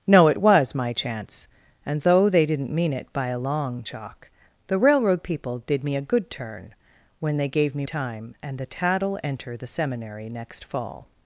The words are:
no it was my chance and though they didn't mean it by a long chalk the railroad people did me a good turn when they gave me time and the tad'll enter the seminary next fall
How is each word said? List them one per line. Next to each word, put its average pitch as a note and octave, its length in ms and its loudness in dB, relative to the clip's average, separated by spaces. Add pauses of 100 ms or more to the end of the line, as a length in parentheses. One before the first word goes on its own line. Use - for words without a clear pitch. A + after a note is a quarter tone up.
no F#3 200 10
it D3 100 4
was F#3 360 6
my B2 200 -2
chance A2+ 540 -6 (380)
and D3 160 -2
though F#3 280 6
they F3 160 6
didn't C#3 280 -2
mean D#3+ 200 0
it - 200 -8
by C3 140 -2
a B2 120 -4
long C3 440 -4
chalk - 460 -14 (380)
the F#3+ 100 -2
railroad A3+ 460 4
people B2 360 -6
did C3+ 240 -2
me C#3+ 120 -2
a C#3 60 -2
good F#3+ 300 0
turn A2 420 -12 (460)
when D3+ 180 -2
they C#3+ 120 -2
gave D3 260 0
me C#3+ 100 -2
time A#2+ 600 -6
and C3+ 160 -8
the C3 80 -6
tad'll F#3+ 580 -2
enter C3 320 -6
the B2 100 -10
seminary A#2 640 -4
next A#2 360 -8
fall - 440 -8 (180)